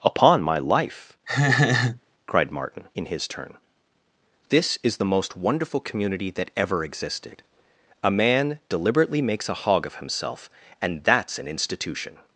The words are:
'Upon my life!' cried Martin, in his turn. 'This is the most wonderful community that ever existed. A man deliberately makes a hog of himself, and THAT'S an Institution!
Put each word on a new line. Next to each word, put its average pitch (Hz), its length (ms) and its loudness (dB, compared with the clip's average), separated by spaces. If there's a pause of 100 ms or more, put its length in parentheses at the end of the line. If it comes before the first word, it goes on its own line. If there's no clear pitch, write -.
'Upon - 380 6
my 80 160 0
life!' 92 560 -2 (1120)
cried 78 240 2
Martin, - 420 -8
in 92 140 -6
his - 200 -6
turn. - 300 -12 (920)
'This - 340 2
is 117 140 0
the 98 140 0
most 95 240 0
wonderful 135 440 -2
community 98 520 -4
that 92 240 -6
ever 92 280 0
existed. - 580 -10 (640)
A 98 80 4
man 127 480 2 (100)
deliberately 127 520 2
makes 110 280 -2
a - 60 -4
hog 92 320 2
of - 80 -12
himself, - 560 -8 (300)
and 85 220 -4
THAT'S 113 340 2
an - 100 -10
Institution! - 680 -8 (180)